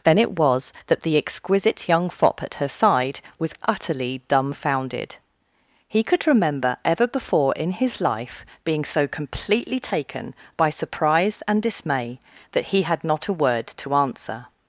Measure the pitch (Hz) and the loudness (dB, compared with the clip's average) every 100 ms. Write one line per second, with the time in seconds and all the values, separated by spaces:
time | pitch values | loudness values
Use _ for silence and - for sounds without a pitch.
0 | 165 160 - 170 147 127 - - - 156 | 4 4 2 2 2 2 -2 -14 -2 0
1 | 165 151 - - - 196 208 - - 170 | 2 0 0 -8 0 2 2 0 0 0
2 | 175 - 160 - - - 139 - 214 135 | 0 2 2 2 -10 -4 -4 2 4 4
3 | 131 - - _ 160 - - 208 - 135 | 0 -6 -14 _ -6 -4 -4 -4 -4 -4
4 | 127 131 _ 139 135 139 151 135 131 120 | -4 -4 _ 2 2 -2 -2 -2 -2 -8
5 | 104 - _ _ _ _ _ _ _ 220 | -10 -14 _ _ _ _ _ _ _ -2
6 | 220 349 - 247 165 143 127 123 - 165 | 2 0 4 4 2 0 -2 0 0 2
7 | 240 262 - 165 135 - 165 185 254 - | 0 -2 0 2 2 0 -4 -2 -2 0
8 | 165 110 123 - - - - 156 147 156 | -2 -2 -8 -14 -20 -8 -2 -2 0 0
9 | 143 - 147 - - 226 - 254 - 180 | 0 -4 -8 -8 -2 -2 0 -6 -2 -4
10 | - - - - - - 160 - - - | -4 -10 -10 -14 -16 0 0 0 -6 0
11 | 156 160 196 - - 208 226 - 156 135 | 2 4 2 -2 -2 0 0 -4 -2 -2
12 | 120 123 _ - - - 160 196 165 160 | -4 -10 _ -20 -4 -2 2 0 2 0
13 | 160 156 - 175 139 117 113 - 135 143 | 0 -2 -2 0 2 2 -4 -12 0 2
14 | 135 - - 113 95 _ | 2 -2 -10 -10 -12 _